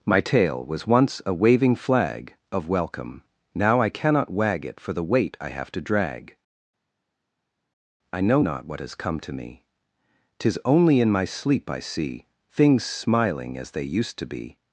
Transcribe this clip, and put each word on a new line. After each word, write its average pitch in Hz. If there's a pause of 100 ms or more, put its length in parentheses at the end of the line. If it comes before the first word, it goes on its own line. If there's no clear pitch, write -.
My 98
tail 80
was 78
once 123
a 98
waving 120
flag 69 (180)
Of 90
welcome. 76 (320)
Now 110
I 107
cannot 151
wag 95
It 64
for -
the 85
weight 95
I 71
have 65
to 90
drag. 73 (1700)
I 90
know 120
not 73
what 73
has 65
come 82
to 76
me. 62 (760)
'Tis 107
only 151
in 113
my 95
sleep 135
I 65
see 67 (260)
Things 147
smiling 78
as 64
they 78
used 82
to -
be. 60 (160)